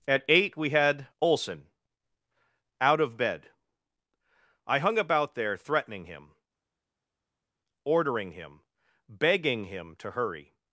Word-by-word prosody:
At 135 Hz, -1 st, +2 dB
eight 180 Hz, +2 st, +5 dB
we 155 Hz, -2 st, -2 dB
had 145 Hz, -2 st, +3 dB
Olson 70 Hz, -, 0 dB, 1.1 s
out 145 Hz, +4 st, +4 dB
of 135 Hz, -7 st, -1 dB
bed. -, -, -3 dB, 1.2 s
I -, -, +1 dB
hung 200 Hz, +5 st, 0 dB
about 150 Hz, -8 st, +1 dB
there 105 Hz, -1 st, -3 dB
threatening 110 Hz, -, -4 dB
him, 75 Hz, -4 st, -18 dB, 1.6 s
ordering 145 Hz, -, 0 dB
him, 75 Hz, -1 st, -18 dB, 0.5 s
begging 120 Hz, -, +1 dB
him 85 Hz, -4 st, -13 dB
to -, -, -11 dB
hurry. 75 Hz, -3 st, -6 dB
135 Hz, 110 wpm, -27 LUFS, 95-155 Hz, 1.6 s, eight